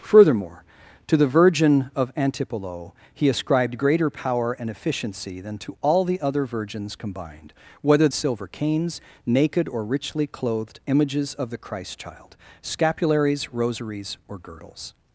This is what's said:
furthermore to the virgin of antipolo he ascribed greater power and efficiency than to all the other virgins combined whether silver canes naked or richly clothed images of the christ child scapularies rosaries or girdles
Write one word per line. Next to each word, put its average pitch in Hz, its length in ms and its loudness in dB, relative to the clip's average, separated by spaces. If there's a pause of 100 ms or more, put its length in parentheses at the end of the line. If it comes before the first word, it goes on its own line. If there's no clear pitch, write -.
furthermore 131 600 6 (440)
to 160 100 2
the 147 100 6
virgin 147 680 4
of 131 200 -2
antipolo 98 800 -4 (200)
he 147 160 2
ascribed 123 480 0
greater 151 320 0
power 123 440 -2
and 117 160 -6
efficiency 101 720 -8
than 104 180 -10
to - 220 -12
all 175 240 2
the 185 160 -2
other 143 240 0
virgins 107 500 -8
combined 80 580 -12 (280)
whether 147 320 6
silver 107 340 -4
canes 156 540 -4 (260)
naked 151 400 2
or 110 180 -6
richly 143 420 -4
clothed 113 600 -6
images 143 480 0
of 120 160 -6
the 120 60 -8
christ - 420 -10
child - 380 -18 (260)
scapularies 151 880 0
rosaries 117 680 -4 (120)
or 98 100 -10
girdles 87 560 -18 (200)